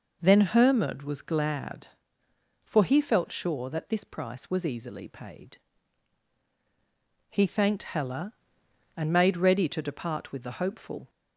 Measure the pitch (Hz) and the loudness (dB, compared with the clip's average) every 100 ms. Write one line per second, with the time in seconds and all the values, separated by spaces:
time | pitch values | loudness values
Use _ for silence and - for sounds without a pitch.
0 | _ _ 170 202 196 233 254 254 156 139 | _ _ 6 6 6 6 4 4 0 -4
1 | 143 147 - 160 151 147 - - - _ | -6 -8 -2 -2 0 -2 -6 -12 -18 _
2 | _ _ _ _ _ _ _ 220 190 294 | _ _ _ _ _ _ _ 2 4 2
3 | 285 208 - - 175 143 127 156 - 220 | 4 0 0 -4 -4 -4 -4 -6 -4 -6
4 | - - 120 117 - 180 170 120 117 98 | -6 -10 -10 -10 -4 -2 -2 -4 -8 -12
5 | 95 - 107 80 - - _ _ _ _ | -14 -14 -14 -14 -20 -20 _ _ _ _
6 | _ _ _ _ _ _ _ _ _ _ | _ _ _ _ _ _ _ _ _ _
7 | _ _ _ - 202 - 202 202 - 165 | _ _ _ 0 0 2 0 0 -4 -4
8 | 131 127 196 _ _ _ _ _ _ - | -4 -6 -10 _ _ _ _ _ _ -6
9 | 156 175 180 175 185 190 170 - 147 - | 0 4 4 4 2 2 0 -2 -6 -8
10 | 175 156 - 135 123 - 185 - - - | -6 -6 -8 -10 -10 -4 -6 -6 -12 -12
11 | 131 _ _ | -12 _ _